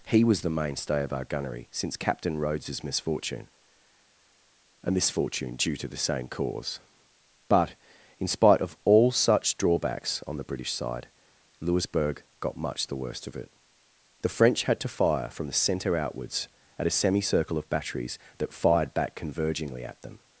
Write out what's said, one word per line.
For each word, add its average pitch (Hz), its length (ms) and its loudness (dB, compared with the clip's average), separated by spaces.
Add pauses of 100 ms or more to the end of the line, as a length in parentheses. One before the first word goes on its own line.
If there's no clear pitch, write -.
He 113 160 6
was 110 180 4
the 85 80 -2
mainstay 76 540 -2
of 67 100 -4
our 67 120 -4
gunnery 64 460 -6
since - 260 -6
Captain - 400 -2
Rhodes's 76 460 -4
misfortune' 67 680 -6 (1300)
a - 60 -2
misfortune 76 680 0
due 76 180 0
to 69 120 -8
the 65 80 -10
same 65 320 -2
cause. 60 520 -6 (680)
But, 87 280 4 (420)
in 92 100 -4
spite 101 340 6
of 90 220 -4
all 110 280 6
such - 440 2
drawbacks 78 680 -2
on 76 120 -6
the 69 60 -6
British 64 300 -6
side, 60 360 -6 (500)
Louisbourg 82 640 0 (160)
got - 180 -4
much 73 300 -6
the - 80 -6
worst 62 320 -8
of - 80 -12
it. 64 160 -10 (720)
The - 60 0
French 117 340 4
had - 160 0
to - 80 -6
fire 76 420 0
from - 160 -6
the 69 80 -6
centre 92 420 0
outwards, 67 520 -4 (320)
at 82 80 0
a 85 100 2
semicircle 95 640 2
of 76 100 -8
batteries 64 480 -4 (220)
that 76 120 -2
fired 85 440 2
back 78 200 -2
convergingly 76 720 -4
at - 140 -14
them. 52 200 -16 (180)